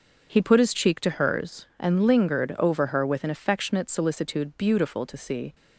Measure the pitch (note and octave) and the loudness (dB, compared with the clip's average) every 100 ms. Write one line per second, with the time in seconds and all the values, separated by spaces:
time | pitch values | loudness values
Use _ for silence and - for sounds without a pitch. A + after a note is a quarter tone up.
0 | _ _ _ G#3+ - A3+ B3 - F#3+ E3 | _ _ _ 0 4 4 4 2 0 0
1 | F3+ - C#3 - F3 - - _ F3+ F3+ | -4 0 -2 -2 -6 -14 -20 _ 0 2
2 | G#3+ B3+ F3+ C#3 C3 - E3+ D3+ C#3+ C#3 | 4 4 2 0 -4 0 0 0 -2 0
3 | C#3 C#3+ D#3 D3+ - G3 - F#3+ - - | -2 -2 -4 -4 -2 -2 -2 -4 -4 -2
4 | D#3+ D3+ D#3+ D3+ D3 - G3+ G#3+ D3+ - | -2 -2 -6 -4 -6 -2 0 0 0 -4
5 | B2+ - - B2+ C#3 _ _ | -8 -10 -8 -8 -8 _ _